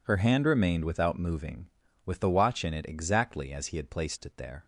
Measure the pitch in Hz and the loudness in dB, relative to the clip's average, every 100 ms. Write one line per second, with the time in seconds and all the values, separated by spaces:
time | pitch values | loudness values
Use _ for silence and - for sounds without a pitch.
0 | - 98 113 131 147 139 92 82 80 80 | 0 2 4 4 4 4 4 2 0 0
1 | 85 - 87 80 76 - 87 _ _ _ | 0 0 -2 -4 -6 -12 -16 _ _ _
2 | - 87 98 90 113 - 85 80 - 78 | -10 -2 2 4 4 2 -4 -4 -8 -8
3 | 80 107 120 - 67 71 - 82 71 85 | 2 2 2 -6 -8 -8 -6 -8 -6 -6
4 | 80 - - - 64 67 | -6 -6 -14 -14 -14 -12